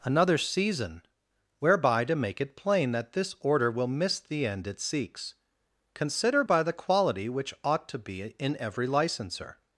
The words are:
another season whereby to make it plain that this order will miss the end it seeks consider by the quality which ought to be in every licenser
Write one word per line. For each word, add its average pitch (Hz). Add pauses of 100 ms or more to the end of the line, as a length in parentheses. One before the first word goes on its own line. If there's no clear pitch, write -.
another 160
season 131 (560)
whereby 139
to 160
make 113
it 139
plain 185
that 117
this 185
order 139
will 123
miss 151
the 151
end 98
it 101
seeks - (580)
consider 233
by 175
the 165
quality 156
which 131 (100)
ought 147
to -
be 101
in 143
every 120
licenser 135 (180)